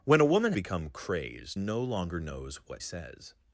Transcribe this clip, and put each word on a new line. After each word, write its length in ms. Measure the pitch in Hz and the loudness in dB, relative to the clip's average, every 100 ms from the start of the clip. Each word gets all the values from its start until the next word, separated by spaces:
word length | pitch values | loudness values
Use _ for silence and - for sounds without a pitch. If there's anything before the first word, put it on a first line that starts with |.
When 160 | - 156 | 6 6
a 60 | |
woman 280 | 147 190 226 | 8 6 4
become 400 | 147 92 90 78 | 0 0 -4 -4
crazed 680 | - - 90 62 60 - 98 | -8 -4 -2 -4 -10 -10 -6
no 260 | 101 110 | -2 -2
longer 380 | 127 104 85 82 | -2 -2 -2 -4
knows 380 | 78 67 67 69 - | -6 -8 -10 -12 -14
what 160 | 60 | -12
says." 560 | - 87 67 50 - _ _ | -10 -10 -12 -16 -20 _ _